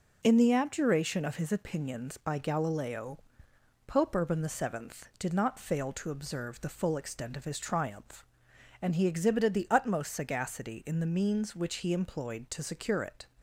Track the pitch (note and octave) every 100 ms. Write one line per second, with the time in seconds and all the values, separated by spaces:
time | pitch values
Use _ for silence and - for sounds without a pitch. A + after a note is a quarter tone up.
0 | _ _ A3+ A3+ A#3+ B3 C#4+ - C4+ D#3+
1 | D#3+ F#3+ D3+ D3 D#3+ G#3 - E3 C#3 A#2+
2 | B2+ - - D3 D3 D3+ D#3+ D#3 B2 A2+
3 | A#2 C#3+ - - - _ _ _ - -
4 | A3 F#3 E3 D#3+ D#3 - B2+ A2+ A#2 -
5 | - _ F3 F3+ A#3+ - - D3+ C3+ C#3+
6 | D#3+ C#3 D3 C#3 A#2+ A#2+ D#3 - F3 D3+
7 | - - A#2 C#3+ D#3 C#3+ - E3+ C3+ G2+
8 | - - _ _ _ - - - F#3 E3
9 | F#3 E3 G#3 A#3 A3 G3 F3 B3+ B3 E3+
10 | C#3+ - C#3 C3 B2+ - B2+ A2+ - D#3+
11 | E3 F3 G3+ G#3 G#3 E3+ E3+ - F3+ F3
12 | F#3 - A#2+ A2+ B2+ - - E3 - F#3+
13 | G2 - - _